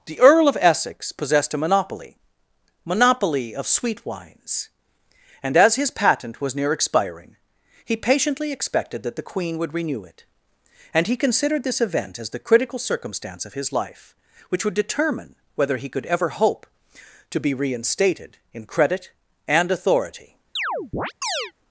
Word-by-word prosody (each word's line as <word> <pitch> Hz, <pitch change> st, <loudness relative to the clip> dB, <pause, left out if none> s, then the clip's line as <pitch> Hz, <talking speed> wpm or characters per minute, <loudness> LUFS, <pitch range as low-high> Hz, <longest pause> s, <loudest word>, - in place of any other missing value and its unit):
The 155 Hz, -, -10 dB
earl 295 Hz, +5 st, +9 dB
of 285 Hz, -, +4 dB
Essex 170 Hz, -3 st, +2 dB
possessed 150 Hz, 0 st, +1 dB
a 150 Hz, -, -2 dB
monopoly 190 Hz, +5 st, -1 dB, 0.7 s
monopoly 180 Hz, -, +2 dB
of 135 Hz, -, -6 dB
sweet 230 Hz, -3 st, +1 dB
wines; -, -, -7 dB, 0.7 s
and -, -, -3 dB
as 225 Hz, -, +8 dB
his 280 Hz, 0 st, 0 dB
patent 120 Hz, -, +1 dB
was 135 Hz, -2 st, -3 dB
near 145 Hz, +1 st, 0 dB
expiring, -, -, -1 dB, 0.5 s
he 230 Hz, -, 0 dB
patiently 280 Hz, +5 st, +1 dB
expected 280 Hz, -, -3 dB
that -, -, -5 dB
the -, -, -9 dB
queen 170 Hz, -4 st, -4 dB
would 165 Hz, -1 st, -4 dB
renew 155 Hz, -, -4 dB
it; 85 Hz, -2 st, -23 dB, 0.7 s
and 160 Hz, +1 st, +3 dB
he 245 Hz, -, 0 dB
considered 275 Hz, +4 st, +1 dB
this 255 Hz, -1 st, -2 dB
event 210 Hz, -, -2 dB
as 115 Hz, -2 st, -8 dB
the 120 Hz, -, -7 dB
critical 250 Hz, -, +3 dB
circumstance 95 Hz, -, -5 dB
of -, -, -15 dB
his 140 Hz, 0 st, -4 dB
life, 130 Hz, -, -6 dB, 0.3 s
which 180 Hz, +3 st, -2 dB
would 210 Hz, -, 0 dB
determine 285 Hz, +8 st, -2 dB, 0.2 s
whether 140 Hz, -2 st, 0 dB
he 140 Hz, +2 st, -9 dB
could 135 Hz, -, -6 dB
ever 175 Hz, 0 st, 0 dB
hope -, -, 0 dB, 0.6 s
to -, -, -2 dB
be 145 Hz, -, 0 dB
reinstated 135 Hz, +7 st, -1 dB, 0.2 s
in 115 Hz, -1 st, -11 dB
credit 170 Hz, -, 0 dB, 0.4 s
and 170 Hz, +4 st, +4 dB
authority. -, -, -1 dB
175 Hz, 150 wpm, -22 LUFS, -, 0.7 s, earl